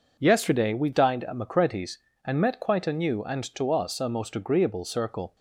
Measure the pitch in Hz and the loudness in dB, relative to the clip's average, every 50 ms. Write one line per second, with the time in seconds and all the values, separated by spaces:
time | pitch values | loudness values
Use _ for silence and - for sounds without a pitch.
0 | _ _ _ _ 131 160 220 220 - - 147 123 110 107 110 120 147 147 127 151 | _ _ _ _ 4 4 4 4 4 2 2 2 2 2 2 0 -2 2 4 4
1 | 139 131 127 123 - - 127 123 110 - - - 180 143 113 98 90 - - _ | 4 4 4 -2 -6 -6 -6 -8 -8 0 2 2 2 2 0 -4 -6 -8 -10 _
2 | _ _ _ _ _ 131 135 143 185 254 - - - - 208 185 - 165 147 156 | _ _ _ _ _ -2 0 2 2 0 0 -2 -2 0 0 0 0 -2 -2 -2
3 | 170 160 120 104 - - 135 135 120 - _ - 135 127 156 151 127 120 - - | -2 -2 -2 -2 -4 -4 -6 -6 -6 -8 _ -4 0 0 0 0 0 -4 -4 -4
4 | 135 120 117 113 107 - - 110 98 - 139 180 190 131 104 92 87 - - 123 | -4 -2 -2 -4 -6 -4 -8 -8 -2 0 2 2 2 0 -2 -6 -8 -4 -4 -4
5 | 113 - - - 90 - _ _ | -4 -4 -4 -8 -8 -8 _ _